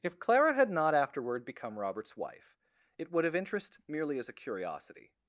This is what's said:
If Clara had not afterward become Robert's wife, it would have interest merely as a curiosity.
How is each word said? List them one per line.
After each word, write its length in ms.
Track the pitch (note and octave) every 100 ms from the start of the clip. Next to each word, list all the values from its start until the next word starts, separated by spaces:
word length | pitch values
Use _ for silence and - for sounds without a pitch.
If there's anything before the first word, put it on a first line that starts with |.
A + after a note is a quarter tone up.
If 180 | F3 E3+
Clara 360 | - B3 D#4
had 140 | C4+ B3
not 260 | E3+ D#3
afterward 500 | D3+ C#3 - B2 B2
become 320 | A#2+ - A#2+ G#2+
Robert's 400 | G2 F#2+ G#2+ A2+
wife, 400 | D2 - _ _ _ _ _ -
it 120 | E3
would 140 | E3+
have 100 | E3
interest 440 | E3+ F#3+ G#3 - - -
merely 320 | D3+ D3+ C3+
as 100 | A#2+
a 40 |
curiosity. 840 | - - G2 F2 D2+ - - G#1+ _